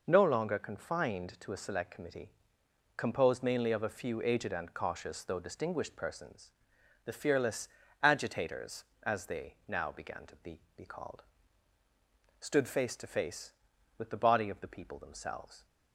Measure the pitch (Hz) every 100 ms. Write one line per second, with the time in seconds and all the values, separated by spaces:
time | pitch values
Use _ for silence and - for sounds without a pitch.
0 | - 180 185 120 107 104 - 101 - 165
1 | 147 95 90 - - 95 - 95 87 -
2 | 85 85 - _ _ _ _ _ _ -
3 | 123 131 127 123 127 123 117 107 107 -
4 | 123 110 120 120 107 90 85 - 92 85
5 | 82 78 - 90 87 - 156 165 107 -
6 | 80 - 67 - - _ _ _ _ _
7 | - - 147 135 120 - - - - _
8 | 143 147 117 - 82 65 55 - - _
9 | - 101 - 82 69 - - 95 78 71
10 | 76 - 73 - 85 78 _ - 95 -
11 | - - - _ _ _ _ _ _ _
12 | _ _ _ _ - 147 123 143 123 -
13 | - - 85 - - _ _ _ _ _
14 | - 104 117 113 104 92 92 - 87 71
15 | 71 - - - - - _ _ _